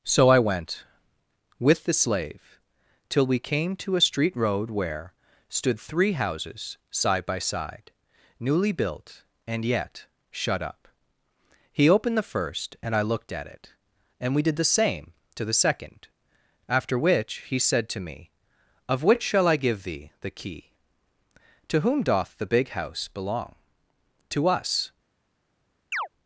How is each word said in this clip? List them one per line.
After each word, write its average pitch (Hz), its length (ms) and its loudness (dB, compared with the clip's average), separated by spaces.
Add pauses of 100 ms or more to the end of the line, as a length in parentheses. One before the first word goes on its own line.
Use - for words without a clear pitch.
So 131 260 6
I 131 100 8
went 95 440 -2 (760)
with 143 260 4
the 170 80 0
slave, - 640 -2 (480)
till 135 180 2
we 127 120 2
came 160 380 -4
to 185 200 -4
a 175 120 2
street 160 280 0
road 107 360 0
where 85 420 -4 (340)
stood 120 320 -2
three 190 340 0
houses 92 640 -6 (120)
side 95 360 0
by 95 120 -4
side, 82 540 -6 (480)
newly 165 320 0
built 98 500 -4 (240)
and 113 180 -4
yet 117 440 -4 (240)
shut 92 320 -4
up. - 240 -12 (840)
He 147 180 4
opened 220 280 4
the 214 60 0
first - 580 -6
and 113 140 -4
I 107 80 2
looked 110 280 -4
at 76 160 -8
it; - 260 -20 (460)
and 127 140 -2
we 147 80 2
did 151 140 0
the 165 80 -2
same 135 500 0 (220)
to 113 100 -4
the 110 80 -2
second; - 540 -2 (600)
after 127 300 0
which 143 500 0
he 127 120 -2
said 120 300 0
to - 100 -6
me 78 320 -12 (580)
'Of 131 140 0
which 226 180 6
shall 190 260 2
I 165 80 4
give 120 280 -2
thee 73 380 -10
the 98 100 -8
key?' - 400 -12 (960)
'To 156 140 2
whom 254 200 2
doth 101 380 0
the 104 80 -4
big 120 240 2
house - 400 -8
belong?' 101 480 -6 (720)
'To 151 180 0
us!' - 460 -2 (1300)